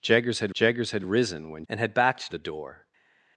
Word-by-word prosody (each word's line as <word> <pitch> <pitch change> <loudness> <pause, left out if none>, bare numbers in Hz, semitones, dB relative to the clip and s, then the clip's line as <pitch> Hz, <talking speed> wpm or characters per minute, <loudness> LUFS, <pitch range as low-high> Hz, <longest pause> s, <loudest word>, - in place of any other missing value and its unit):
Jaggers 120 0 +3
had 105 -3 -2
jaggers 115 +3 +2
had 105 -3 -3
risen 90 -6 -1
when 80 0 -13
And 110 - -5
had 115 - -1
backed 130 +1 +2
the - - -9
door. 75 - -11
110 Hz, 195 wpm, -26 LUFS, 90-120 Hz, -, Jaggers